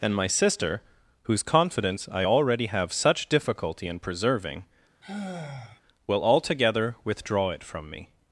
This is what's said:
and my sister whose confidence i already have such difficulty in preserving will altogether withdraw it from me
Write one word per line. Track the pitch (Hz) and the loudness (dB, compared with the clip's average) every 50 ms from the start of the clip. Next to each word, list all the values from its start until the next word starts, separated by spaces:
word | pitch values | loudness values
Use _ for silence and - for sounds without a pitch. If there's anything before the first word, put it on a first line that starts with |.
and | - 107 101 | 0 0 0
my | 101 95 | 0 0
sister | 95 - - 196 202 - - 90 80 90 113 _ - _ _ _ _ _ _ _ | 0 2 2 2 2 2 0 -2 -2 -2 -4 _ -16 _ _ _ _ _ _ _
whose | - 113 101 - | 0 0 0 0
confidence | - - 160 170 180 - 120 101 92 92 98 - - | 4 4 4 4 4 0 -2 -2 -2 -2 -4 -8 -6
i | - 92 95 | -2 0 2
already | 92 113 139 151 127 120 117 120 | 4 4 4 4 2 0 0 -2
have | 104 - 98 90 85 - | -2 0 -2 -2 -2 -2
such | - - 147 170 - - | 2 2 2 2 2 0
difficulty | _ 151 147 - - 113 - - 80 80 - - | _ 2 2 2 0 -4 -2 -4 -6 -6 -6 -8
in | 87 85 87 | -8 -8 -6
preserving | - 98 87 87 101 123 131 104 85 76 69 87 98 _ _ _ _ _ _ _ - - 196 208 196 190 180 170 156 143 139 131 117 107 - _ _ _ _ _ _ | -6 -6 -4 0 0 0 0 0 -2 -6 -8 -10 -12 _ _ _ _ _ _ _ -14 -12 -10 -8 -8 -8 -8 -8 -8 -10 -10 -12 -14 -16 -20 _ _ _ _ _ _
will | - 101 101 | -2 0 2
altogether | 80 110 127 139 - - 170 135 123 113 107 110 110 120 117 - | 4 4 4 4 4 -2 0 2 2 4 4 2 0 -2 -4 -6
withdraw | _ 107 104 - - - 107 98 98 92 | _ -4 -4 -4 -2 0 2 2 2 2
it | 85 - | -2 -6
from | - - - 82 78 76 | -10 -12 -10 -10 -10 -10
me | 78 78 85 _ _ _ _ _ | -14 -14 -16 _ _ _ _ _